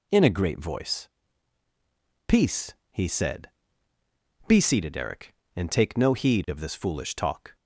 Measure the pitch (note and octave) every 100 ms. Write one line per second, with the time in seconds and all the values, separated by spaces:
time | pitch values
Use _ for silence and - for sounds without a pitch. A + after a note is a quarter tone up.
0 | _ G3+ D3+ F2 F2+ - E2 - - -
1 | - _ _ _ _ _ _ _ _ _
2 | _ _ - A#3 F3 - - - _ -
3 | F2+ - D#2 - - _ _ _ _ _
4 | _ _ _ _ - A3 - A#2 D#2 C#2
5 | A#1 - - _ _ - F2 - G#2+ A#2
6 | C3 C3 C3+ A2 E2+ D2 D#2 - G2 D2
7 | - - D#2 - - _